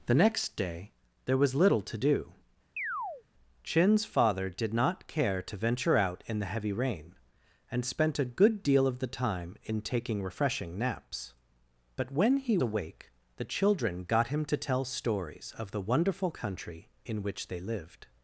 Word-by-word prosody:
The 120 - +5
next 220 +9 +4
day 90 0 -5 0.3
there 130 +1 +3
was 135 -1 +3
little 190 +7 +6
to - - -7
do. - - +1 1.3
Chin's 210 +6 +4
father 95 -4 +2
did 110 +4 -3
not 130 +11 +1
care 100 -12 0
to 105 - -9
venture 115 +5 +2
out 95 -3 +1
in 110 -2 -3
the 100 - -2
heavy 105 +2 -3
rain, 100 - -3 0.6
and 125 0 -1
spent 155 +3 +1
a 140 - +3
good 200 - +4
deal 135 -1 +5
of 125 -1 -1
the 130 - -2
time 105 -9 -3
in 110 -1 -3
taking 115 -2 -2
refreshing 95 - -2
naps. 105 - -4 0.6
But 130 - -4
when 220 - +4
he 240 -7 +1
awake 110 -8 -3 0.3
the - - -4
children 115 - +1
got 115 +5 +3
him 150 +3 -1
to 150 0 0
tell 130 -1 0
stories 105 - -4
of 110 -3 -7
the 105 - -3
wonderful 170 - +1
country 90 - -8 0.2
in 110 -3 -4
which 100 0 -5
they 90 -1 -6
lived. 95 - -7
115 Hz, 170 wpm, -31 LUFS, 100-140 Hz, 1.3 s, little